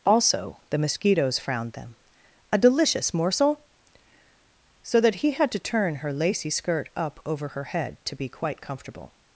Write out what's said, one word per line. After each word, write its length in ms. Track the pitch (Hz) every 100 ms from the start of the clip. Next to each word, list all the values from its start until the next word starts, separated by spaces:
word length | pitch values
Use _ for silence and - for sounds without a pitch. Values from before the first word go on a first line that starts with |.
Also 520 | - 226 240 185 190 - _
the 80 | 147
mosquitoes 600 | 151 - 202 180 135 123
frowned 340 | - 123 117
them 220 | 123 120 - _ _ _ _ _
a 40 | 208
delicious 560 | 247 269 330 - -
morsel! 480 | 170 170 - 285 294 _ _ _ _ _ _ _ _ _ _ _ _
so 160 | - 233
that 160 | 226
he 160 | 180 294
had 200 | 262 285
to 80 | 202
turn 360 | - 226 190 143
her 140 | 151
lacy 380 | 139 170 - 156
skirt 400 | - - 165 -
up 240 | - 156 -
over 240 | - 147 143
her 160 | 139
head 320 | 139 175 120 -
to 120 | -
be 120 | 139 131
quite 340 | - 160 -
comfortable. 520 | - 135 - - 71 _ _